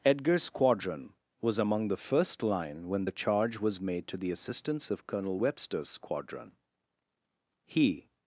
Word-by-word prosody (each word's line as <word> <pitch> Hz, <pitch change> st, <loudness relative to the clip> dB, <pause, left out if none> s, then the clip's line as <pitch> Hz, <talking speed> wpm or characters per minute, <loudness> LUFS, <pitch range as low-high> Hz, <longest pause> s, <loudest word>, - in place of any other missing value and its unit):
Edgar's 140 Hz, +6 st, +5 dB
squadron 130 Hz, -5 st, +2 dB, 0.3 s
was 115 Hz, -1 st, +1 dB
among 105 Hz, 0 st, +2 dB
the 95 Hz, -, 0 dB
first 165 Hz, +6 st, +2 dB
line 85 Hz, -7 st, -2 dB
when 95 Hz, +1 st, -1 dB
the 95 Hz, -, -2 dB
charge 110 Hz, +3 st, +1 dB
was 105 Hz, -3 st, -1 dB
made 90 Hz, -2 st, -4 dB
to -, -, -6 dB
the 95 Hz, -1 st, -3 dB
assistance 145 Hz, -, -1 dB
of -, -, -4 dB
Colonel 95 Hz, -2 st, -3 dB
Webster's -, -, 0 dB
squadron. -, -, -7 dB, 1.1 s
He -, -, +2 dB
105 Hz, 145 wpm, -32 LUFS, 95-125 Hz, 1.1 s, Edgar's